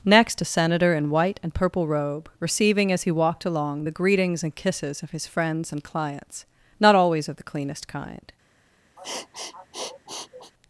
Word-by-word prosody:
Next 215 -1 +7
a - - -1
senator 170 +1 +3
in 150 -1 -1
white 165 +6 +1
and 165 -2 -6
purple 180 -1 0
robe, 150 0 -3
receiving 205 +3 +3
as 180 -2 0
he 180 - 0
walked 165 +2 0
along 150 -3 -3
the 160 - -4
greetings 180 -1 +1
and 155 -3 -5
kisses 150 -6 -4
of 165 - -12
his 160 -3 -7
friends 165 -1 -3
and 145 - -7
clients, 150 -3 -7 0.3
not 210 -1 +9
always 165 -5 +3
of 150 - -8
the - - -19
cleanest 145 0 -8
kind. - - -12
165 Hz, 155 wpm, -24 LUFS, 150-180 Hz, 0.3 s, not